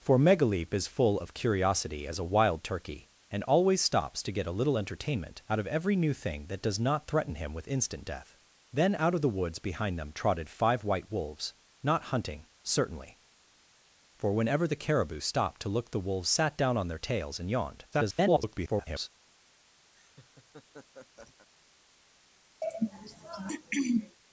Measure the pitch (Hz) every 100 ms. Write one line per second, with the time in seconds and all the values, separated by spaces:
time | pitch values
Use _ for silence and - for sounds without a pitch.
0 | - 127 156 185 127 95 - 101 - -
1 | 120 101 87 - 120 98 92 95 - 76
2 | 71 85 87 104 110 80 - 92 - 71
3 | - _ _ 104 - 151 190 190 - 113
4 | 71 - - 101 85 92 139 120 101 85
5 | - 127 76 - - 110 95 156 185 196
6 | 156 135 101 73 76 95 113 98 120 147
7 | - 151 - 76 76 78 - 135 - 73
8 | - 67 - - _ _ _ 120 185 202
9 | 160 175 147 95 87 80 98 82 107 85
10 | 76 - 110 85 78 - 113 120 104 95
11 | 85 104 73 76 - - _ _ 139 160
12 | - 127 - 76 - _ - - 131 76
13 | 67 - _ _ _ _ _ _ _ _
14 | _ - 104 107 113 147 170 151 - 147
15 | 80 76 - 135 98 - 104 110 - 110
16 | 95 95 90 - 156 - 131 120 90 80
17 | - 117 73 69 87 120 73 - - 151
18 | 107 - 190 160 107 - 85 104 - 76
19 | - _ _ _ _ _ _ _ _ -
20 | - - - - _ 151 _ - - 135
21 | 127 - 113 _ 101 _ _ _ _ _
22 | _ _ _ _ _ _ 622 640 - -
23 | - - 640 - 190 - - 285 247 233
24 | 208 - _